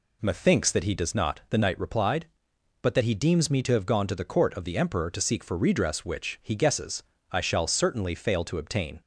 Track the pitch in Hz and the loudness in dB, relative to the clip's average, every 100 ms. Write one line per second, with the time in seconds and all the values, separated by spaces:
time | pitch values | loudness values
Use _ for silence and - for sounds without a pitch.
0 | _ _ 101 90 - 147 - 104 92 90 | _ _ -2 2 4 4 2 0 0 -2
1 | 85 110 80 - _ 110 101 - 90 113 | -2 0 -2 -4 _ 0 0 0 -4 0
2 | 101 151 - _ _ _ _ _ 123 123 | 0 -2 -6 _ _ _ _ _ 0 2
3 | 113 101 147 175 156 139 123 120 92 110 | 2 2 4 4 4 0 2 0 2 0
4 | 98 92 92 175 156 - 87 87 170 90 | 0 -4 -2 2 2 0 -4 -2 0 0
5 | 82 98 - 110 - 87 127 151 82 - | -2 -4 -2 -2 -2 0 2 2 0 -2
6 | - 80 - - - 107 151 - 76 - | -6 -6 -8 -12 -8 0 0 0 -6 -12
7 | _ _ _ 92 - 95 82 - 180 123 | _ _ _ -4 0 -2 0 0 0 0
8 | 92 85 - 90 85 110 - 107 76 78 | -4 -2 -2 -2 -2 -6 -4 -4 -4 -8